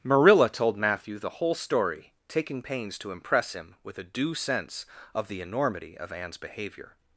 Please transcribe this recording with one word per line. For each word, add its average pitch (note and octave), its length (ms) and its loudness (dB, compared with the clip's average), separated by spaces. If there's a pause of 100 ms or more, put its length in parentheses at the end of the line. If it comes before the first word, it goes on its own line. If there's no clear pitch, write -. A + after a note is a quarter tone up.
Marilla C#3 460 8
told A2+ 280 2
Matthew G#2 420 0
the F#2+ 100 -6
whole E3+ 240 -2
story, G2 600 -2 (140)
taking D3+ 360 -4
pains A#2 380 -8
to G2+ 120 -10
impress G#2 420 -2
him E2+ 300 -14
with - 160 -14
a F#2+ 60 -12
due C3+ 300 -6
sense - 520 -6 (300)
of G#2+ 120 -4
the F#2+ 140 -8
enormity F#2 560 -6
of F2 140 -12
Anne's F2 260 -12
behavior. E2+ 600 -14 (200)